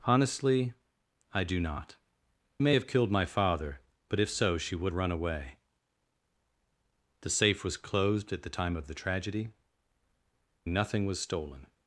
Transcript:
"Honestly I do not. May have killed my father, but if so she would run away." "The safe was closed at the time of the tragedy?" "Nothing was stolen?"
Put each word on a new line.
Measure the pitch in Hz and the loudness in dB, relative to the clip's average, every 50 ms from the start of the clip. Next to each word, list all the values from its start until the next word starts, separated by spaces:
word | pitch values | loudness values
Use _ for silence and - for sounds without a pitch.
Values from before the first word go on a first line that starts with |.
| - | 4
"Honestly | - 123 131 139 127 - - 135 135 131 127 127 123 117 _ _ _ _ _ _ _ _ _ _ _ - | 4 4 4 4 2 -2 -2 0 2 2 2 0 -2 -6 _ _ _ _ _ _ _ _ _ _ _ -4
I | 98 92 | -2 -2
do | 82 95 90 | 0 0 -2
not. | 85 80 76 73 - - - _ _ _ _ _ _ _ _ _ _ _ _ - | 0 -2 -4 -6 -8 -12 -18 _ _ _ _ _ _ _ _ _ _ _ _ 0
May | 139 147 139 | 4 4 4
have | 127 - | 4 2
killed | - - 127 120 95 | 2 2 2 2 4
my | 101 98 90 | 2 2 2
father, | - - 104 98 92 85 76 76 73 73 - _ _ _ _ _ _ | 2 0 2 2 2 2 0 -2 -8 -10 -12 _ _ _ _ _ _
but | - - | 0 0
if | 104 - | 0 0
so | - - 117 98 85 | 0 0 2 2 2
she | 82 - - 92 | 0 -2 -4 -4
would | 85 90 95 | -2 -2 -2
run | 85 92 92 90 | -2 0 0 0
away." | 85 82 85 85 80 76 71 69 - _ _ _ _ _ _ _ _ _ _ _ _ _ _ _ _ _ _ _ _ _ _ _ _ _ _ _ _ _ _ _ _ _ | 0 -2 -2 -2 -4 -4 -8 -12 -16 _ _ _ _ _ _ _ _ _ _ _ _ _ _ _ _ _ _ _ _ _ _ _ _ _ _ _ _ _ _ _ _ _
"The | - - | -6 -4
safe | - - 110 104 98 - - | 2 4 4 4 4 2 -2
was | 92 - | -6 -6
closed | - - - - 101 95 101 107 104 101 - | -6 -8 -2 2 2 4 4 2 0 -2 -4
at | 95 87 | -8 -8
the | - 90 | -8 -8
time | - - 90 87 85 | -4 -4 -2 -2 -2
of | 82 73 | -4 -6
the | 73 - | -8 -12
tragedy?" | - - 95 92 95 90 104 98 107 110 113 - _ _ _ _ _ _ _ _ _ _ _ _ _ _ _ _ _ _ _ _ _ _ | -6 -4 -2 -2 -2 -4 -4 -6 -6 -6 -8 -12 _ _ _ _ _ _ _ _ _ _ _ _ _ _ _ _ _ _ _ _ _ _
"Nothing | 85 87 98 107 - - 107 101 | -2 0 0 0 0 0 -2 0
was | 98 92 - | -2 -2 -4
stolen?" | - - 98 85 76 73 69 69 69 _ _ _ _ | -4 -6 -6 -6 -6 -8 -12 -16 -18 _ _ _ _